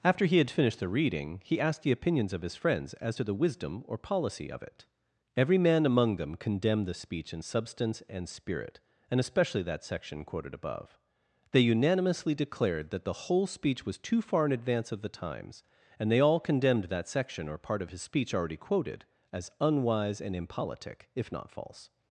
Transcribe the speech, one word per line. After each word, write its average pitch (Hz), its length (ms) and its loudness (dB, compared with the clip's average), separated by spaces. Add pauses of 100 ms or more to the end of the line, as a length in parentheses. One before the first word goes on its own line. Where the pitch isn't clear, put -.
After 185 220 4
he 175 140 6
had 147 100 4
finished 123 300 4
the 95 80 -2
reading, 90 560 -2
he 160 180 0
asked 156 220 0
the 139 80 2
opinions 123 420 2
of 87 80 -4
his 85 140 -6
friends 87 400 -2
as 113 200 -4
to 123 100 -2
the 104 100 0
wisdom 113 500 -2
or 113 120 -6
policy 117 520 -4
of 67 140 -10
it. - 220 -18 (500)
Every 151 240 6
man 165 260 6
among 120 320 4
them 80 200 -6
condemned 107 500 2
the 90 80 -4
speech - 380 -8
in 82 100 -10
substance 113 640 -4
and 92 220 -8
spirit, - 500 -8 (300)
and 123 100 2
especially 127 440 0
that 82 200 -6
section 76 400 -8
quoted 73 300 -8
above. 69 460 -10 (520)
They 120 220 6
unanimously 165 640 2
declared 90 560 -2
that 95 140 -6
the - 220 -4
whole 185 200 2
speech - 400 -4
was 98 100 -4
too - 240 0
far 165 240 0
in 147 60 0
advance 120 400 -2
of 104 100 -6
the 104 80 -6
times; 58 540 -10 (360)
and 110 120 0
they 117 80 6
all 151 200 4
condemned 127 460 2
that 87 240 -4
section 92 400 -4
or 76 80 -6
part 101 240 -4
of 87 80 -6
his 90 140 -12
speech 127 320 -2
already 82 220 -2
quoted, - 480 -4 (280)
as 92 160 -8 (100)
unwise 117 600 2
and 95 140 -4
impolitic, - 800 -8
if 127 160 -6
not - 220 -8
false. - 380 -14 (220)